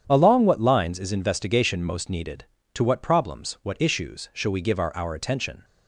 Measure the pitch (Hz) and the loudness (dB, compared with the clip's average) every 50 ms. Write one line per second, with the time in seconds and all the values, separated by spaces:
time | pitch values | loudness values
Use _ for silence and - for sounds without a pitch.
0 | _ - 143 139 165 202 247 254 226 196 165 - 110 123 135 113 85 85 87 90 | _ 2 4 6 8 8 6 6 6 4 4 4 4 4 4 4 2 -2 -4 -6
1 | 95 92 107 98 90 104 90 - - 95 110 123 117 - - 87 87 85 85 87 | -4 -4 -4 -2 0 -2 -2 -2 -2 0 2 2 2 0 -2 -2 -4 -4 -4 -6
2 | - - 95 82 82 82 73 - - _ _ _ _ _ _ - 123 117 127 - | -6 -6 -6 -6 -6 -8 -10 -12 -16 _ _ _ _ _ _ -2 0 0 0 -2
3 | - - 165 170 127 92 69 58 - - - _ _ 101 98 - 160 156 - - | 0 0 0 0 0 -2 -12 -12 -12 -12 -14 _ _ -10 -4 -2 -2 -2 0 -4
4 | 82 62 55 - - - _ - - 110 95 95 85 110 107 92 87 80 - 90 | -6 -10 -10 -16 -18 -16 _ -4 -4 -2 -2 -2 0 -2 0 0 -2 -2 -2 -6
5 | 87 85 80 78 - - 135 131 - - 65 - _ _ _ _ _ | -6 -6 -6 -6 -4 -6 -4 -4 -6 -8 -10 -14 _ _ _ _ _